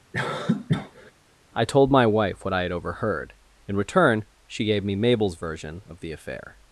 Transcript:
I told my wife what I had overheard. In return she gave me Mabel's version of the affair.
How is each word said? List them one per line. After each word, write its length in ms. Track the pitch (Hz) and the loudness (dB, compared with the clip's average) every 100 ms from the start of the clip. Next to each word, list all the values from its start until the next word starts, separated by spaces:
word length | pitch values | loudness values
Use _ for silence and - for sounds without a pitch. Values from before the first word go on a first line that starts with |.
| _ 131 127 - - - - - - - - _ _ _ _ | _ -6 -6 -6 -4 -4 -2 -4 -4 -20 -20 _ _ _ _
I 100 | 110 | -4
told 260 | 117 139 135 | 0 4 6
my 160 | 135 117 | 6 6
wife 380 | 107 101 90 | 4 0 -2
what 80 | 98 | -4
I 100 | 92 | -2
had 80 | 90 | -2
overheard. 640 | 87 85 90 110 80 67 - _ _ - | -4 -8 -6 -4 -4 -8 -18 _ _ -4
In 100 | 98 | -4
return 480 | 101 190 160 110 104 _ _ | 0 4 4 4 -2 _ _
she 180 | - | -4
gave 200 | 107 104 | 0 0
me 100 | 101 | 0
Mabel's 420 | 98 120 120 104 85 | 0 2 4 2 -2
version 440 | 85 80 78 82 - | -8 -8 -12 -14 -16
of 120 | 82 | -14
the 100 | 82 | -12
affair. 460 | 76 - 64 - - _ | -12 -12 -12 -14 -20 _